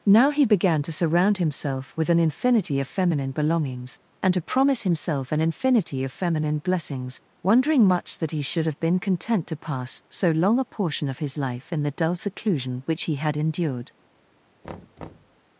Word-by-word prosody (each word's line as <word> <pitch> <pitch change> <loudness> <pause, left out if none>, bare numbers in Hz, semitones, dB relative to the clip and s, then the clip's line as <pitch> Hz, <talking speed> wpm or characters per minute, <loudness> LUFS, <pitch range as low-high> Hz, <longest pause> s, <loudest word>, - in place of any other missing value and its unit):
Now 225 +8 +7
he 290 -1 +3
began 185 - +3
to 150 - -5
surround 175 +5 +3
himself 140 -5 -1
with 160 +1 -1
an 170 - +4
infinity 170 - +1
of 135 - -3
feminine 155 -8 -1
belongings, 145 -5 -1 0.2
and 185 -1 +4
to 180 - +1
promise 265 - +2
himself 155 -7 -1
an 155 - +1
infinity 165 - +1
of 135 - -4
feminine 155 -2 -1
blessings, 145 -6 -2 0.2
wondering 245 - +5
much 180 -1 +1
that 160 -3 -3
he 155 -2 -3
should 160 +3 +1
have 155 -3 -3
been 170 +3 +1
content 190 +1 -1
to 160 - -4
pass 130 -4 -4
so 175 -4 +2
long 185 +9 +3
a 265 - 0
portion 165 -10 -2
of 135 +2 -6
his 150 -2 -2
life 130 -2 -5
in 160 -4 -2
the 145 0 -1
dull 165 +3 -1
seclusion 160 - -2
which 160 +1 0
he 155 - -2
had 150 +1 -2
endured. 150 -5 -2
160 Hz, 175 wpm, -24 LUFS, 145-185 Hz, 0.2 s, Now